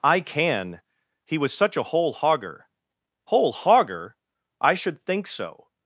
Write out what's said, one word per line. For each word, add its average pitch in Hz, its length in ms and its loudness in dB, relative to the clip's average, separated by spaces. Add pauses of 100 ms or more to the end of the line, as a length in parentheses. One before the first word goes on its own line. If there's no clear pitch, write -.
"I 165 180 2
can. 110 600 -4 (440)
He 160 120 -4
was 143 160 -2
such 202 240 0
a 131 60 -2
whole 160 300 0
hogger." 139 520 -2 (600)
"Whole 208 280 2
hogger! 107 640 2 (440)
I 147 140 4
should 180 260 -4
think 190 280 -4
so!" - 440 -12 (140)